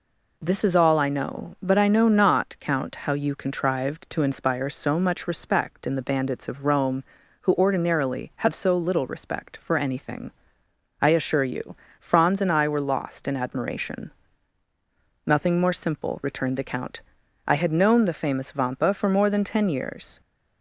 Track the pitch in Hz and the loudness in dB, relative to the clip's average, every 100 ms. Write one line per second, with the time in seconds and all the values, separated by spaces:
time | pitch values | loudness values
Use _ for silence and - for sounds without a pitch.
0 | _ _ _ _ 156 196 202 175 165 156 | _ _ _ _ -4 0 2 6 6 4
1 | 143 143 135 - - - 180 190 208 214 | 2 0 -4 -6 -10 -8 0 4 4 4
2 | 226 208 196 131 - - - 135 - - | 6 6 6 4 0 -8 -2 -2 -2 -6
3 | - 143 143 139 139 - 139 131 135 156 | -4 -2 -2 -2 -6 -2 -2 0 -4 -6
4 | - - 139 135 135 127 135 - 147 160 | -6 -2 0 0 -2 -2 -4 -2 0 2
5 | 185 175 - 170 - 180 135 _ 135 135 | 0 -2 -4 -8 0 0 0 _ -4 -4
6 | 127 135 131 123 - 131 139 143 135 131 | -2 -2 -2 -4 -8 -4 0 2 0 -4
7 | - _ _ _ - - 190 190 170 165 | -8 _ _ _ 0 2 2 2 0 0
8 | 135 123 - - 220 - 190 180 170 180 | 0 -4 -8 -2 -2 0 0 0 0 -2
9 | 131 - - - - - - 160 143 127 | -2 -8 -8 -8 -8 -20 -2 -2 0 -4
10 | - - - _ _ _ _ _ _ _ | -8 -12 -12 _ _ _ _ _ _ _
11 | 151 160 - 147 135 - - - - _ | 2 2 2 0 0 -4 -10 -14 -20 _
12 | - 170 170 196 190 156 151 147 139 135 | 2 4 6 2 2 2 2 0 -2 -2
13 | - - - 139 127 131 117 - - - | -4 -8 -6 -4 -4 -4 -6 -6 -8 -10
14 | - _ _ _ _ _ _ _ _ _ | -12 _ _ _ _ _ _ _ _ _
15 | _ _ - 151 180 175 180 175 170 151 | _ _ 0 2 2 2 0 0 -4 -4
16 | - - 139 - 131 131 135 127 - - | -6 -4 -6 -4 -4 -4 -4 -6 -8 -12
17 | _ _ _ _ - 147 170 160 202 233 | _ _ _ _ -2 0 2 2 4 4
18 | 208 156 151 135 131 139 127 135 170 202 | 2 -2 -2 -2 -4 -2 -2 0 0 0
19 | 202 190 208 208 196 220 202 135 - - | 0 2 2 0 -2 0 0 -2 -6 -10
20 | - - _ _ _ _ | -14 -14 _ _ _ _